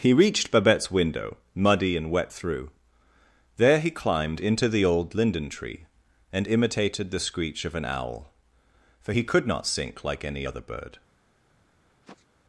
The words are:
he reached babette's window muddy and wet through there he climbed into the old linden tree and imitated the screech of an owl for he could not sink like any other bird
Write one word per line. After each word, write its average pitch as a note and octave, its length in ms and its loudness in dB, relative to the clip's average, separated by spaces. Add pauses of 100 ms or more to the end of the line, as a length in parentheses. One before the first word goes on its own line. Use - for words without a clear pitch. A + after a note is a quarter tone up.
he B2+ 120 6
reached G3+ 360 4
babette's G#2+ 400 4
window D2+ 480 -2 (160)
muddy F#2+ 420 2
and D#2+ 140 -2
wet E2+ 240 -2
through D2 400 -6 (840)
there C#3+ 240 4
he D#3+ 100 -2
climbed D#2+ 480 -2
into A2 300 0
the G#2+ 160 2
old E2+ 280 2
linden F#2+ 360 0
tree - 380 -12 (440)
and F#2+ 160 -2
imitated G#2+ 640 0
the F#2 80 -4
screech D#2+ 460 -6
of E2 100 -8
an D#2+ 100 -4
owl B1 460 -8 (720)
for G#2+ 100 -6
he A2+ 140 0
could E3 220 2
not F2 200 -2
sink - 380 -6
like C#2+ 180 -4
any C#2 240 -6
other B1+ 180 -8
bird - 360 -12 (1500)